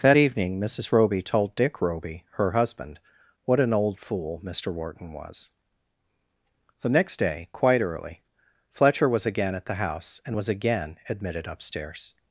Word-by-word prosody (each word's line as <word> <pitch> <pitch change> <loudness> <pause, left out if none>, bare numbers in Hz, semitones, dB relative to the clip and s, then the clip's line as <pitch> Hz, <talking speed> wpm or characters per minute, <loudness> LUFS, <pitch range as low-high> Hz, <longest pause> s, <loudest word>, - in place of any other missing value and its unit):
That 140 +1 +9
evening 100 -10 +3
Missus 105 +3 +2
Roby 105 -4 +5
told 100 +1 0
Dick 130 +5 0
Roby, 85 0 -4
her 100 -2 0
husband, 115 -10 -1 0.4
what 125 +2 +3
an 120 -5 +3
old 105 -2 +1
fool 80 +2 -6
Mister 95 0 -1
Wharton 80 0 -9
was. 75 - -4 1.3
The - - -2
next - - +3
day, 85 +2 -2
quite 125 -3 +4
early, 85 -2 -6 0.5
Fletcher 140 0 +5
was 115 -1 +1
again 100 -3 -1
at 95 - -9
the - - -4
house - - -2
and 110 - -5
was 105 0 +1
again 105 -6 -2
admitted 95 -7 -6
upstairs. - - -4
100 Hz, 155 wpm, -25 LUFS, 90-115 Hz, 1.3 s, That